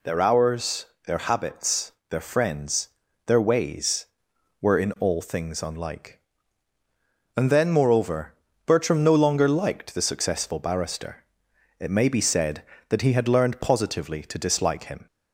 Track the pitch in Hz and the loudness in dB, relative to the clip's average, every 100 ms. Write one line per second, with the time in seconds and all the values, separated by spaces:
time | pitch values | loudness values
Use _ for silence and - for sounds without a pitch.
0 | 90 82 98 123 123 120 - - - _ | -4 0 4 4 2 0 -6 -8 -12 _
1 | - 85 - 120 80 - - - - _ | -6 -4 0 -2 -2 -6 -4 -4 -6 _
2 | _ 80 - 127 110 73 73 - - _ | _ -10 -4 -2 -2 -4 -6 -6 -6 _
3 | _ _ - 117 104 120 73 73 - - | _ _ 2 4 4 0 -2 -6 -6 -6
4 | - _ _ _ _ _ 101 92 98 - | -8 _ _ _ _ _ 2 2 0 -2
5 | 98 85 - 90 82 80 80 80 82 73 | -2 -2 -4 -8 -6 -8 -8 -8 -8 -10
6 | - _ _ _ _ _ _ _ _ _ | -16 _ _ _ _ _ _ _ _ _
7 | _ _ _ - 127 147 165 160 127 113 | _ _ _ -2 2 2 4 2 4 4
8 | 95 78 73 _ _ _ - 165 - 160 | 2 -6 -8 _ _ _ 2 2 4 2
9 | 151 156 147 143 143 151 196 - - - | 4 4 4 4 2 2 -2 -4 -8 -6
10 | - 76 - 82 - 80 80 92 85 - | -4 -4 -4 -4 -6 -6 -4 -2 -4 -8
11 | - - _ _ _ _ _ _ 80 101 | -12 -14 _ _ _ _ _ _ -2 2
12 | 131 123 - 82 78 76 - - _ 110 | 2 2 0 0 -2 -6 -14 -20 _ 0
13 | 131 123 120 127 127 92 - 123 107 - | 2 2 2 2 2 -2 0 0 0 -4
14 | 78 78 76 82 90 - 85 78 - 67 | -6 -10 -8 -6 -4 0 0 -2 -10 -14
15 | - _ _ | -16 _ _